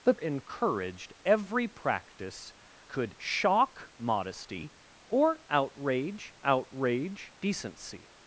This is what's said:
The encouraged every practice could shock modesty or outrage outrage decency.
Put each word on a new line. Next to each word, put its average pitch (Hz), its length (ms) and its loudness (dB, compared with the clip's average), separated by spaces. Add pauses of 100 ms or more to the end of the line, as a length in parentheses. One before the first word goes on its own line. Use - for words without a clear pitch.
The 247 120 6
encouraged 127 960 -4 (120)
every 214 420 2
practice - 840 -6 (340)
could 117 300 -4
shock - 800 0
modesty 95 800 -4 (340)
or 311 420 2
outrage 139 920 0
outrage 131 960 0
decency. - 720 -6 (160)